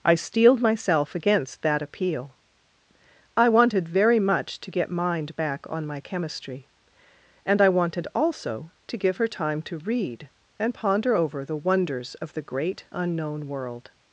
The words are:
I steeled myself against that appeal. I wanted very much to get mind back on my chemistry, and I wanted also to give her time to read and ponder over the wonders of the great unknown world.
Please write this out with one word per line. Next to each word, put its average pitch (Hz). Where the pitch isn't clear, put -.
I 170
steeled 226
myself 208
against 180
that 151
appeal. 147
I 233
wanted 220
very 208
much 190
to -
get -
mind 170
back 147
on 160
my 147
chemistry, 147
and 202
I 196
wanted 175
also 160
to 233
give 185
her 226
time 156
to -
read 160
and 233
ponder 220
over 151
the 156
wonders 156
of -
the 156
great 143
unknown 160
world. 127